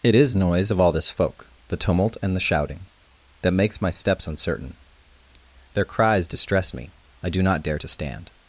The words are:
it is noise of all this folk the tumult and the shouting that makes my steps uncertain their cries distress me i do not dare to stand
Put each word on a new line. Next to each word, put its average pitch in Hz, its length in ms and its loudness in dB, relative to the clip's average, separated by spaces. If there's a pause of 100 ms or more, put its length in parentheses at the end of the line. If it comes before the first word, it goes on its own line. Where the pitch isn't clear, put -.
it 117 120 4
is 135 200 4
noise 92 360 2
of 92 100 2
all 87 100 6
this 76 200 -2
folk - 400 -4 (160)
the 90 100 -6
tumult 98 460 0
and 95 120 -2
the 92 40 -2
shouting 78 480 -2 (560)
that 92 100 2
makes 98 280 2
my 92 100 0
steps - 340 -2
uncertain - 500 -6 (1000)
their 101 120 0
cries 110 420 2
distress - 460 -2
me 62 180 -14 (300)
i 92 80 -4
do 90 140 0
not 92 180 2
dare 76 160 -4
to - 120 -6
stand 69 440 -6 (160)